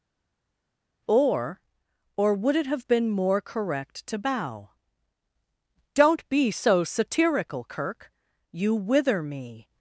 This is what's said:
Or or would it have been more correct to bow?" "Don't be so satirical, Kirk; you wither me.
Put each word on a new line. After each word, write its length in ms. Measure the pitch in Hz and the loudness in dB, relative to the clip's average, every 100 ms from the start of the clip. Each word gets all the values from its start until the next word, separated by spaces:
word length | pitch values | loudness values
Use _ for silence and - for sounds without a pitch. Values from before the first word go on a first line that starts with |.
| _ _ _ _ _ _ _ _ _ _ - | _ _ _ _ _ _ _ _ _ _ 2
Or 560 | 220 285 147 123 180 _ _ _ _ _ - | 4 4 2 -2 -10 _ _ _ _ _ 0
or 180 | 208 | 0
would 220 | 202 233 294 | 2 2 0
it 120 | 269 | 0
have 180 | 285 - | -4 0
been 220 | 233 233 | 0 2
more 320 | 202 185 196 | 0 0 0
correct 640 | - 226 202 139 135 - - | -2 -6 -4 -4 -6 -16 -10
to 100 | 214 | -6
bow?" 520 | 262 254 151 110 98 _ _ _ _ _ _ _ _ _ _ _ _ | -4 -4 -6 -8 -18 _ _ _ _ _ _ _ _ _ _ _ _
"Don't 320 | - 294 330 - | 4 4 4 -2
be 200 | 277 254 | 0 0
so 360 | - 240 185 | 0 2 2
satirical, 800 | 170 - 214 - 330 285 - 131 | 2 -4 -2 0 0 0 -4 -8
Kirk; 480 | - - 151 220 - _ _ _ _ | -8 -8 -8 -8 -20 _ _ _ _
you 240 | 170 202 220 | -4 -2 0
wither 480 | 196 269 277 196 | 2 2 2 -2
me. 440 | 151 139 123 113 - _ | -4 -8 -12 -16 -20 _